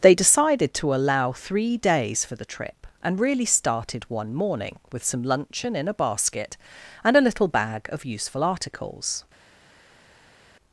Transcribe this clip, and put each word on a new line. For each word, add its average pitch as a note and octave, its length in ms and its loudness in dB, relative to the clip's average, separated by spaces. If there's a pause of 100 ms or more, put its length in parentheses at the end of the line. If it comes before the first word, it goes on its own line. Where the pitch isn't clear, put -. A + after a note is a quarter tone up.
They F#3 140 10
decided C4+ 600 4
to C#3+ 200 0
allow C3+ 360 0
three A3 460 -4
days C#3 480 0
for - 100 -12
the - 100 -12
trip, - 420 -12 (140)
and F#3 180 -2
really B3+ 240 0
started A#2 680 -2
one A2 240 -6
morning, D3 460 -4 (120)
with B2 100 -8
some B2 220 -4
luncheon C#3 500 -4
in D#3 140 -4
a G#3 60 -6
basket, A2 640 -4 (480)
and A#3+ 120 4
a C#4+ 40 10
little A3 280 2
bag A2 420 -2
of - 140 -10
useful C3 400 -4
articles. - 800 -6 (1500)